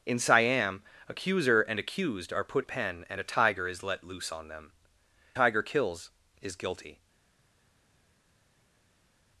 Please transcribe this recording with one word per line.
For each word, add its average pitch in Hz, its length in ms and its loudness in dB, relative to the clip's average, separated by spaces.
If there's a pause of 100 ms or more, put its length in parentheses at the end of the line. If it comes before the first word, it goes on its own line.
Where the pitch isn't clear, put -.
In 123 140 -2
Siam, 117 640 4 (260)
accuser 131 540 4
and 107 180 0
accused 101 540 -4
are 98 100 0
put 135 220 -2
a 127 40 -6
pen 92 460 -6
and 98 100 -6
a 98 120 -8
tiger 104 360 2
is 90 160 -8
let 95 220 -4
loose 90 260 -10
on 80 180 -10
them. 78 240 -16 (640)
Tiger 117 260 4
kills 101 500 -2 (300)
is 92 140 -8
guilty. 90 460 -8 (2500)